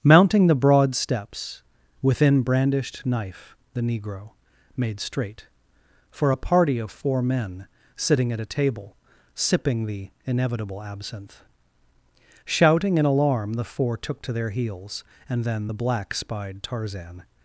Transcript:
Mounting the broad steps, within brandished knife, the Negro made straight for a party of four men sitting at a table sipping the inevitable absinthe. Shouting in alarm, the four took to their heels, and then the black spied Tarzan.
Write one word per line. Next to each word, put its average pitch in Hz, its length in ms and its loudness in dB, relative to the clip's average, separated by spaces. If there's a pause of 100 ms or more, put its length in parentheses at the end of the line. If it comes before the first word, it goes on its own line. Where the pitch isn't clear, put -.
Mounting 180 440 8
the 160 80 6
broad 139 400 4
steps, - 680 -8 (400)
within 135 400 4
brandished 131 640 0
knife, 113 500 -6 (200)
the 123 60 -2
Negro 107 500 -6 (440)
made 110 240 -4
straight - 460 -8 (640)
for 143 220 0
a 131 80 2
party 170 400 2
of 110 120 -6
four 131 320 -2
men 113 440 -4 (320)
sitting 123 340 2
at 110 80 -4
a 110 60 -6
table 113 500 -4 (400)
sipping 113 520 0
the 98 240 -8 (140)
inevitable 117 560 -2
absinthe. 101 640 -14 (1000)
Shouting 170 540 2
in 147 80 2
alarm, 135 480 2
the 117 100 -4
four 120 320 -4
took - 260 -10
to 131 100 -8
their 113 180 -4
heels, 104 520 -8 (260)
and 123 160 -4
then 110 240 -4
the 107 80 -6
black 117 400 -4
spied 98 480 -10
Tarzan. 95 640 -10 (200)